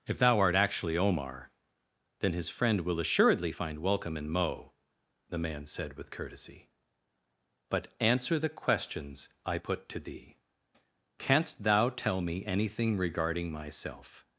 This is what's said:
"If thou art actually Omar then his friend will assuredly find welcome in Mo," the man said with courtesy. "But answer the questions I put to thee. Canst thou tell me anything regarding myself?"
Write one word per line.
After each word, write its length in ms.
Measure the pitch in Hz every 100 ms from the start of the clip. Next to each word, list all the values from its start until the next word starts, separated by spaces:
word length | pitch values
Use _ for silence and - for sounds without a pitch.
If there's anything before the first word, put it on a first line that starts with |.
| -
"If 120 | 87
thou 220 | 127 113
art 160 | 95 90
actually 400 | 101 - 85 82
Omar 540 | 101 85 67 65 65 _ _ _ _ _ _ _
then 140 | 98
his 160 | 87 82
friend 320 | - 120 104
will 180 | 85 82
assuredly 520 | 82 - 233 123 85
find 300 | - 82 78
welcome 380 | 90 101 87 78
in 120 | 76
Mo," 420 | 87 82 65 - _ _ _ _ _ _
the 80 | 85
man 280 | 80 76 71
said 300 | - - 73
with 140 | 73
courtesy. 600 | - 71 - - - _ _ _ _ _ _ _ _ _ _ _
"But 180 | 117 - _
answer 400 | 110 127 - 160
the 100 | 147
questions 800 | - - 107 - 85 71 71 - _ -
I 120 |
put 340 | 87 - 92 -
to 80 | 85
thee. 380 | 78 71 - _ _ _ _ _ _ _ _ _
Canst 440 | - 139 160 -
thou 260 | 107 104 120
tell 320 | - - 95
me 240 | 85 87
anything 520 | 98 95 107 - 113 101
regarding 540 | 90 85 82 82 85
myself?" 760 | 78 76 - 73 67 - - _